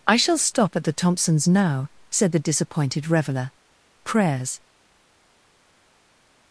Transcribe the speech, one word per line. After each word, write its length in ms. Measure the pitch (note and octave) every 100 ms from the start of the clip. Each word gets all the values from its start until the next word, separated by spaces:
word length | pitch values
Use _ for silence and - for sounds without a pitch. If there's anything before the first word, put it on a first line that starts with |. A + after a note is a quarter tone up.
| -
"I 100 | A#3
shall 200 | - E4
stop 380 | - - F#3+
at 80 | F3
the 100 | D#3
Thompsons' 540 | D3+ F3+ F3 - D#3 F3
now," 400 | F#3+ F#3 C3 C#3 - -
said 220 | - F#3+
the 80 | D#3+
disappointed 720 | D#3 D3 E3 - C#3 D3+ D#3
reveller. 420 | E3 C#3+ C3 C3 _ _ _ _ _
"Prayers." 580 | - A3+ F3+ C3+ B2+ - _ _ _ _ _ _ _ _ _ _ _ _ _ _ _ _ _ _ _